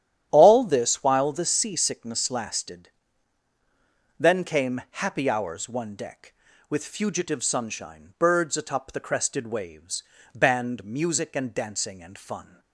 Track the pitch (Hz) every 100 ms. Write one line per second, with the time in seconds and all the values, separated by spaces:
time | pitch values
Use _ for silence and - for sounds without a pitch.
0 | _ _ _ 147 180 233 226 135 120 -
1 | 139 135 143 143 165 - 226 180 - 123
2 | 117 113 - 123 104 - - 87 87 _
3 | _ _ _ _ _ _ _ _ _ _
4 | _ _ 160 185 175 151 127 123 - -
5 | 190 165 135 107 92 85 - 120 110 101
6 | 110 - - _ _ _ _ 147 - -
7 | 208 175 170 147 - 131 113 - 80 80
8 | 80 _ 170 175 165 156 - 135 - 139
9 | - 135 - 143 113 110 87 78 85 -
10 | _ _ - 113 139 123 123 120 98 127
11 | 170 156 156 143 131 107 110 101 107 95
12 | 87 101 - 98 85 92 _